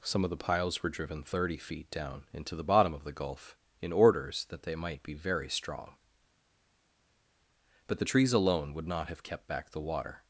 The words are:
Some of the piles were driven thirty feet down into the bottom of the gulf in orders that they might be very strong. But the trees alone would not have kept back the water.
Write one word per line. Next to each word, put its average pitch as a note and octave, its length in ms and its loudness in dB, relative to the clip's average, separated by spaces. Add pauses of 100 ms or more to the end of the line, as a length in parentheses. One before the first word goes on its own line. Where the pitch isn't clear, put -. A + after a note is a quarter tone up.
Some G2 200 0
of F2+ 80 0
the E2+ 60 -4
piles F2 440 0
were E2+ 80 -2
driven D#2+ 320 -6
thirty F2 360 -2
feet D#2 340 -10
down C#2 320 -6 (100)
into D#2+ 220 -8
the D#2+ 80 -6
bottom F#2+ 300 6
of D2 100 -10
the D2 80 -8
gulf C#2+ 440 -8 (260)
in E2+ 120 -4
orders E2+ 560 6
that F2 140 -12
they D#2+ 120 -4
might E2 280 -6
be D2+ 100 -10
very D#2 340 -2
strong. - 480 -8 (1900)
But - 120 -2
the - 60 0
trees C3 280 4
alone F2 420 4
would D#2+ 120 -6
not E2 220 -4
have E2 140 -10
kept - 240 -10
back - 240 -6
the D#2 100 -6
water. D#2 380 -6 (100)